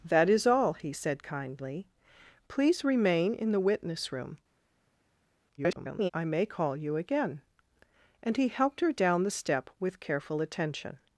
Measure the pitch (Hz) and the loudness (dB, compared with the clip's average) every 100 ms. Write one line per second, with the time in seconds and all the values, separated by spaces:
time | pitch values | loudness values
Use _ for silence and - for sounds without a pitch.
0 | 170 160 175 214 240 254 214 - 151 139 | 4 4 6 4 4 4 2 -2 -8 -6
1 | 160 143 - 147 131 135 135 151 - _ | -4 -4 -6 -8 -8 -10 -10 -10 -12 _
2 | _ - - _ _ - 285 359 277 254 | _ -20 -20 _ _ 2 4 4 2 4
3 | 196 170 180 233 220 208 190 214 170 165 | 4 4 2 0 0 2 2 0 -2 -6
4 | - 131 - 151 _ _ _ _ _ _ | -6 -8 -8 -14 _ _ _ _ _ _
5 | _ _ _ _ _ - 147 - 131 143 | _ _ _ _ _ -2 -2 -2 -8 -4
6 | 190 160 165 156 214 - 156 139 147 156 | -2 -2 -2 -2 -2 -2 -2 -2 -4 -4
7 | 175 285 220 143 _ _ _ _ _ _ | -2 -2 -2 -6 _ _ _ _ _ _
8 | _ _ 226 226 254 - 269 - 339 - | _ _ -4 0 0 2 -2 2 -2 2
9 | 185 175 196 - - 135 - _ 185 - | 2 2 0 -2 -2 -2 -2 _ -6 -6
10 | - 143 - 156 156 - 160 139 - 139 | -4 -4 -2 -4 -4 -2 -4 -4 -12 -16
11 | _ | _